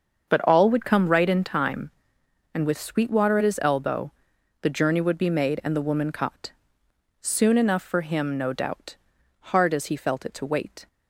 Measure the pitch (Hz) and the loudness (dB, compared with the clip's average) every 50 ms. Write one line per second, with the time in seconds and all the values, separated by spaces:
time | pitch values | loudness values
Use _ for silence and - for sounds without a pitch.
0 | _ _ _ _ _ _ - - - - 165 165 190 226 233 247 - - 214 202 | _ _ _ _ _ _ 0 2 4 4 6 6 6 4 2 0 0 2 2 2
1 | 185 160 165 165 175 185 185 185 185 - - 151 139 127 131 - 143 151 _ _ | 4 4 4 4 4 2 2 0 -2 -2 -2 -2 -2 -2 -4 -6 -10 -12 _ _
2 | _ _ _ _ _ _ _ _ _ _ _ 165 156 151 151 - - - - 214 | _ _ _ _ _ _ _ _ _ _ _ -2 -2 -2 -2 -4 -6 -4 -2 -2
3 | 226 226 220 220 208 208 214 208 208 208 202 - - 147 143 139 139 139 127 117 | -2 2 2 2 2 4 2 2 2 0 0 0 0 0 0 0 -2 -4 -4 -4
4 | 127 151 _ _ _ _ _ _ _ _ _ _ - 156 139 - 156 156 165 170 | -6 -8 _ _ _ _ _ _ _ _ _ _ -4 -4 0 0 0 2 2 2
5 | 170 175 170 165 185 175 170 151 143 135 151 - - 151 156 151 143 147 147 151 | 0 0 0 0 0 0 0 0 0 0 -2 -2 -4 -2 -2 -2 -2 -2 -2 -2
6 | 147 151 151 - 135 - _ _ - - _ _ _ _ _ _ _ _ _ _ | -2 -4 -4 -4 -6 -6 _ _ -18 -18 _ _ _ _ _ _ _ _ _ _
7 | _ _ _ _ - - - - 220 220 226 240 233 214 185 185 - - - 175 | _ _ _ _ -8 -6 0 2 2 4 4 2 2 2 0 -2 -4 -4 -4 -4
8 | 165 151 165 156 147 143 139 135 131 127 127 - 127 - - _ _ - - _ | -2 -2 -2 -2 -2 -2 -2 -2 -4 -4 -4 -4 -6 -6 -6 _ _ -20 -20 _
9 | _ _ _ _ _ _ _ _ _ - - 185 180 170 156 143 - - 156 139 | _ _ _ _ _ _ _ _ _ 0 2 2 2 2 0 -2 -4 -6 -8 -4
10 | - 139 131 131 - - - - 135 139 151 143 - - _ - - _ _ _ | -2 -4 -4 -4 -6 -12 -10 -8 -6 -4 -2 -4 -4 -6 _ -20 -20 _ _ _
11 | _ | _